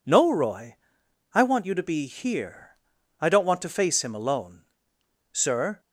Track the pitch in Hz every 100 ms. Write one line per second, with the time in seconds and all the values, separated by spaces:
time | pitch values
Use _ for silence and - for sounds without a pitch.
0 | - 185 339 214 120 95 117 _ _ _
1 | _ _ _ 202 254 254 185 185 170 156
2 | 135 - 254 190 92 - - _ _ _
3 | _ _ 160 202 180 180 175 - 185 -
4 | 123 107 117 139 90 90 _ _ _ _
5 | _ _ _ - 147 120 170 208 _